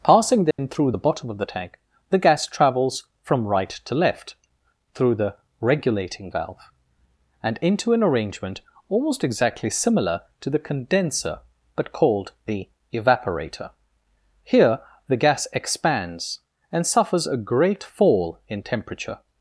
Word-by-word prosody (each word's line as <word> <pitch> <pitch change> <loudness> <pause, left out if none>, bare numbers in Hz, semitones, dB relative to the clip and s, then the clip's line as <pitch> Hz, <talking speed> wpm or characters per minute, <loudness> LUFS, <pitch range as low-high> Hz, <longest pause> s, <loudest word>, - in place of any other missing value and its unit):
Passing 220 -1 +7
then 140 -4 0
through 140 -1 +1
the 105 -6 -1
bottom 150 -2 -1
of 105 -2 -9
the 100 - -2
tank 90 -2 -8 0.3
the 190 - +5
gas 155 -4 +5
travels 130 -2 +2 0.2
from 130 -8 0
right 95 -2 0
to - - -8
left - - 0 0.6
through 125 -2 +2
the 100 -2 -2 0.2
"regulating 110 -8 -1
valve" - - -7 0.7
and 110 0 -2
into 205 +6 +2
an 230 - +2
arrangement 105 - -1 0.3
almost 260 +6 0
exactly - - -1
similar 220 - +1 0.2
to 135 - -5
the 150 - +1
condenser 150 - -1 0.4
but - - -4
called 100 -2 +1
the 100 -3 -6 0.2
evaporator. 125 +2 0 0.7
Here - - +5 0.3
the - - +2
gas - - +3
expands 85 -1 -2 0.3
and 170 0 -1
suffers 185 -5 +3
a 135 - -2
great 170 - +1
fall 85 - +2
in 105 -2 -6
temperature. - - -7
130 Hz, 135 wpm, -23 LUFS, 100-170 Hz, 0.7 s, Passing